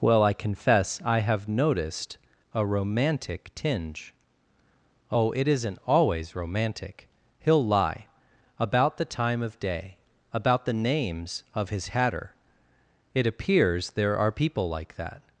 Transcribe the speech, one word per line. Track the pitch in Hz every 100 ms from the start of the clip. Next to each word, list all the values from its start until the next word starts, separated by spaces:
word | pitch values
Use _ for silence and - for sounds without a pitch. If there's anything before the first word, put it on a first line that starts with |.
'Well, | 117 113
I | 104
confess | 104 107 98 - 107 95 -
I | - 113
have | 107 107 104
noticed | 107 156 98 80 - - - _ _ _
a | 113
romantic | 104 101 98 107 147 147 - 85 -
tinge' | - 151 107 80 78 - _ _ _ _ _ _ _ _ _ _
'Oh, | 120 113
it | 127 139
isn't | 139 110 92
always | - 147 139 82 82
romantic. | 90 85 101 110 - 90 - _ _ _ _
He'll | 156 156
lie | 113 101 82 - - _ _ _ _ _
about | 113 123 143 -
the |
time | 170 - 120 120
of | 117 -
day, | 98 85 92 - _ _ _
about | 113 127 127
the | -
names | 110 113 156 110 82 85 - _
of | 110 98
his | 104 -
hatter. | 123 123 85 - _ _ _ _ _ _ _ _
It | 131 113
appears | - - 190 98 87 -
there | - 104 101
are | 107
people | 107 151 117 90
like | 80 80
that.' | - 82 - _ _